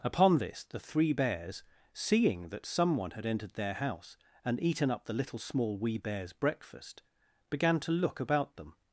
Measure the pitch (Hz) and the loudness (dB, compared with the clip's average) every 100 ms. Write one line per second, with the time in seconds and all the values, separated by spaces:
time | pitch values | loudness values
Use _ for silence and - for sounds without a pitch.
0 | 120 - 190 160 90 - - 110 - 151 | -2 6 6 6 2 -8 -12 -12 -2 2
1 | 160 139 131 87 87 - - _ _ - | 2 2 0 -2 -6 -10 -16 _ _ -10
2 | - 226 220 90 85 101 - - 175 139 | 2 4 4 0 -6 -10 -6 0 2 2
3 | 90 - 110 110 107 - 101 98 139 87 | 0 -4 -2 -2 -4 -4 -4 -2 -4 -4
4 | - - _ _ 127 120 170 - 139 113 | -10 -20 _ _ -4 0 0 2 0 0
5 | - 113 131 117 - 135 113 101 113 110 | -2 -4 -4 -6 -4 0 0 0 -2 -2
6 | 107 101 90 - 139 - - 65 - - | -4 -4 -6 0 -2 0 -14 -16 -16 -18
7 | _ _ _ _ _ 143 165 165 - 170 | _ _ _ _ _ 0 2 2 0 0
8 | 180 - 127 147 139 - 78 - _ | 0 -2 0 0 0 -8 -16 -18 _